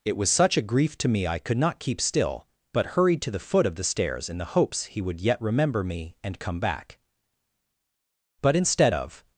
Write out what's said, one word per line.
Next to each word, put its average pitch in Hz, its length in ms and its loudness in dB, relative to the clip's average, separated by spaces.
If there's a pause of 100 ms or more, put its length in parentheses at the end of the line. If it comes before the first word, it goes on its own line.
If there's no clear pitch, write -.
It 101 140 -2
was 98 140 0
such 175 260 4
a 139 60 0
grief 131 360 0
to - 80 0
me 101 200 2
I 85 100 -2
could 117 220 -2
not 160 200 0
keep - 220 -4
still, 71 460 -2 (260)
but - 240 0
hurried 180 260 4
to 127 80 -6
the 98 80 -4
foot 185 280 2
of 85 80 -2
the 95 80 -6
stairs 69 460 -2
in 87 100 -6
the 87 180 -2
hopes - 280 2
he - 160 -6
would 90 200 -4
yet 117 200 0
remember 117 420 0
me 85 400 -6
and 95 160 -6
come 87 200 -4
back. 95 380 -4 (1400)
But 139 140 4
instead 165 400 4
of 69 320 -8 (120)